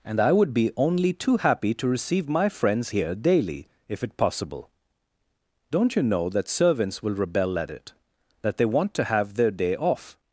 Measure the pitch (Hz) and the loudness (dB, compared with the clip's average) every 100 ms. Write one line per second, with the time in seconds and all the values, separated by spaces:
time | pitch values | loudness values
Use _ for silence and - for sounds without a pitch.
0 | - 107 110 190 185 117 110 - 147 180 | -2 2 4 4 4 2 0 2 0 2
1 | 185 180 - 247 160 127 104 117 127 127 | 0 0 0 2 2 2 0 -2 -2 -2
2 | - 185 143 156 202 - 107 107 120 104 | -2 -4 -2 0 -2 2 0 0 -2 -2
3 | 82 98 160 185 95 71 - _ - 104 | -2 0 2 2 0 -8 -12 _ -10 -8
4 | 110 - 101 - 80 71 - _ _ _ | -8 -2 -2 -2 -8 -10 -14 _ _ _
5 | _ _ _ _ _ _ _ 165 240 226 | _ _ _ _ _ _ _ 0 0 2
6 | 123 92 87 101 - - 175 139 98 - | 2 2 0 -2 -4 2 2 2 -2 -2
7 | 107 101 95 92 92 90 78 73 - _ | -4 -2 0 0 0 -2 -4 -10 -16 _
8 | _ _ _ _ 107 - 117 127 202 - | _ _ _ _ -4 0 2 2 0 -2
9 | 107 110 101 101 117 92 90 - 170 147 | 0 0 0 0 0 2 -2 0 -2 -2
10 | - - _ | -6 -20 _